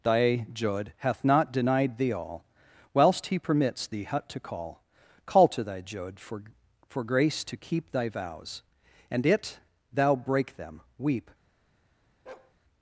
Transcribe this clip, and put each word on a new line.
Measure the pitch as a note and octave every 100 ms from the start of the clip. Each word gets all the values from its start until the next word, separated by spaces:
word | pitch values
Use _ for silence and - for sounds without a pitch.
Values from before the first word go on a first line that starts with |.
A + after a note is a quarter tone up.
Thy | A#2 A2+ A#2+ A#2+ A2
(Jod | A2+ A2 G2+ G#2 -
hath | C3 A2
not | C#3 C#3+ D3+
denied | B2+ B2 C3 C#3 A#2
thee | C3
all, | G2 E2 E2+ _ _ _ - _
Whilst | C3+ D#3+ - -
he | F#3
permits | - D3 C3 -
thee | - G#2+
hut | F#2+ C#3+ -
to | -
call. | - F#2 E2 - _ _ _ _
Call | - G3 E3+
to | -
thy | G#2 F#2+
(Jod | F#2 G#2 F#2 G2
for | - G#2+ G#2+ - _ _ _
for | C3+
grace | A2+ B2+ D3+ -
to | - A#2+
keep | - E3 -
Thy | C3 A#2
vows; | G2+ F2+ E2 - - _ _ _ _ _
and | B2
it' | C3+ G#3+ - - _ _ _
thou | B2 C#3
break | C3+ B2 C3+ C3
them, | - D#2+ D#2+ _ -
weep. | C#3 A#2 - _ _ _ _ _ _ _ _ _ - - _ _ _ _